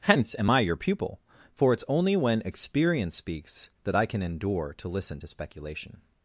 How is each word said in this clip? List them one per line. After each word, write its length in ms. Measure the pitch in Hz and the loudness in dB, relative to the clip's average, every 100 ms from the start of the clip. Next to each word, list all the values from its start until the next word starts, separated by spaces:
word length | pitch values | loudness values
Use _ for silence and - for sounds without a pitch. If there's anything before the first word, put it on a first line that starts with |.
"Hence 340 | - 196 117 - | 4 4 4 2
am 120 | 104 | 4
I 100 | 131 | 4
your 160 | 95 82 | 4 0
pupil; 440 | - 202 - - _ - - | 0 -2 -4 -6 _ -20 -20
for 200 | - 135 | 2 2
it's 100 | 117 - | 2 0
only 280 | 147 185 196 | 0 2 2
when 260 | 127 113 | 2 2
experience 720 | 92 - - 139 170 160 87 - | -2 -4 -2 2 2 2 -2 -4
speaks, 540 | - 80 - - - _ | -6 -8 -8 -10 -10 _
that 120 | - 95 | 0 2
I 100 | |
can 180 | 113 107 | 2 -2
endure 520 | 90 85 98 92 73 - | -2 -2 -2 -2 -4 -8
to 100 | 90 | -6
listen 320 | 95 - 73 | -4 -4 -8
to 100 | 78 | -12
speculation." 720 | - 76 - 76 78 - - _ _ | -12 -12 -10 -10 -10 -14 -18 _ _